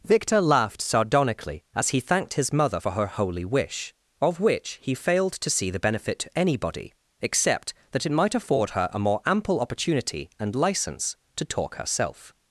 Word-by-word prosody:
Victor 215 0 +4
laughed 145 - +3
sardonically 110 - +1
as - - +3
he 135 - +2
thanked 180 +9 0
his 140 -5 0
mother 145 -1 +2
for 105 - -3
her 105 0 0
holy 90 -4 -3
wish, - - -2 0.3
of 175 0 +2
which 225 +3 +1
he 130 - -2
failed 180 +6 +1
to - - -4
see 95 -10 +2
the 95 - -5
benefit 105 +3 -1
to - - -4
anybody, 130 - -1 0.3
except - - +2 0.2
that - - -1
it 165 - -1
might 200 +10 +3
afford 140 - +1
her 90 - 0
a 105 - -4
more 105 +1 +1
ample 190 0 +2
opportunity 120 - -2
and 105 +1 -4
license 180 +8 0 0.2
to - - -3
talk - - -4
herself. - - -3
135 Hz, 175 wpm, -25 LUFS, -, 0.3 s, Victor